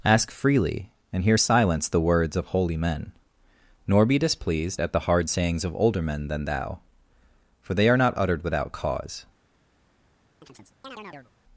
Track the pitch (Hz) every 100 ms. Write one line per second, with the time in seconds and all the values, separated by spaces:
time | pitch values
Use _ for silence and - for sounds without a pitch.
0 | 131 110 - - 139 139 80 76 - _
1 | _ 92 95 110 - 117 104 80 - 87
2 | 82 85 80 90 - 92 90 80 85 73
3 | - _ _ _ _ _ _ _ - 98
4 | 113 139 160 - - 80 85 - 80 87
5 | - 87 85 - 87 85 87 - 113 101
6 | 80 73 73 76 73 71 - - _ _
7 | _ _ _ _ _ _ - 92 110 127
8 | 127 - 92 85 82 78 65 - 76 67
9 | - - - _ _ _ _ _ _ _
10 | _ _ _ _ 143 127 104 _ 269 240
11 | 208 147 123 _ _